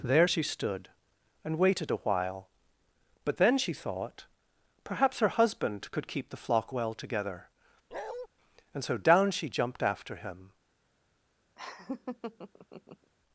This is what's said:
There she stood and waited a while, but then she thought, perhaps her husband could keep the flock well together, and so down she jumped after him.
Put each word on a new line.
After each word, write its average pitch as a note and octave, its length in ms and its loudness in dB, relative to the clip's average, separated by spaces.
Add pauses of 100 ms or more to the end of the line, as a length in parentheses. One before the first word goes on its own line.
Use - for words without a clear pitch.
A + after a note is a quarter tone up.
There D3 240 6
she E3+ 160 0
stood G2 480 -4 (540)
and D#3+ 140 -4
waited F#3 320 2
a A#2+ 60 2
while, F#2+ 520 0 (760)
but - 160 -2
then A#3+ 200 6
she F3 160 -2
thought, G2 520 -6 (580)
perhaps A#3+ 360 -2
her G#3+ 80 4
husband C3 640 0
could - 160 -4
keep - 220 -6
the C3+ 80 -12
flock A#2 360 0
well A2+ 240 -2
together, G2+ 520 -6 (1300)
and C#3 120 -6
so B2 120 -2
down F3+ 340 6
she - 180 -6
jumped B2 340 -2
after G#2 320 -2
him. F#2 380 -12 (2750)